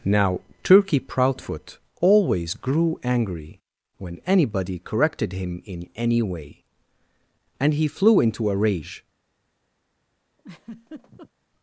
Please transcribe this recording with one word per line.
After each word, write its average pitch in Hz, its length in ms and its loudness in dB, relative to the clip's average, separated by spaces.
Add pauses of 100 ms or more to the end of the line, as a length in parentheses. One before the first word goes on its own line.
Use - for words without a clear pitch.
Now, 98 380 0 (220)
Turkey 196 340 6
Proudfoot - 800 -4 (240)
always 147 540 2
grew 156 480 -2
angry 98 560 -2 (400)
when 87 260 -8
anybody 104 540 0
corrected 107 560 -2
him 90 320 -6
in 87 320 -10
any 117 260 0
way. 80 400 -8 (960)
And 147 160 0
he 151 120 0
flew 196 340 4
into 110 280 0
a 98 80 0
rage. 95 460 -2 (2500)